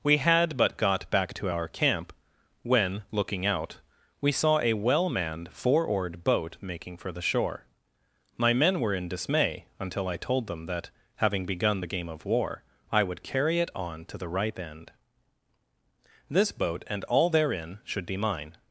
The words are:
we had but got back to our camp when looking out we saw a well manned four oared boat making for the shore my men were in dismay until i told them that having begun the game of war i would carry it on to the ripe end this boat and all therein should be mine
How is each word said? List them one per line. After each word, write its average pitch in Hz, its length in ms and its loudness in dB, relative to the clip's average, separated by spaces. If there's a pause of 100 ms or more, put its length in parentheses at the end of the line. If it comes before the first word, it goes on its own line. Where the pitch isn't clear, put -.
we 147 140 6
had 165 400 4
but 110 200 4
got 98 340 2
back 95 240 2
to - 140 -2
our 85 200 0
camp 117 460 -2 (500)
when 104 480 2
looking 98 340 -2
out 85 340 -2 (420)
we 143 100 2
saw 156 300 2
a 117 120 2
well 131 360 2
manned 85 440 -2
four 147 320 2
oared 90 400 -2
boat 92 360 0
making 90 360 -8
for 90 160 -8
the 87 80 -8
shore 104 440 -2 (720)
my 117 160 4
men 160 260 2
were 107 160 0
in 90 140 -2
dismay 90 560 -2 (140)
until 92 280 -4
i 87 100 -2
told 127 300 -2
them 80 200 -6
that 87 240 -6 (260)
having 98 280 2
begun 95 360 0
the 90 80 -4
game 87 220 -6
of 80 160 -10
war 107 380 0 (280)
i 107 120 6
would 90 200 -2
carry 156 360 0
it 170 160 -2
on 82 300 -6
to - 120 -10
the 85 120 -6
ripe 98 300 -2
end 80 320 -10 (1400)
this 190 220 2
boat 85 360 -2
and 101 180 -4
all 156 260 4
therein 104 520 0
should 95 220 -6
be 95 120 -4
mine 85 400 -2 (140)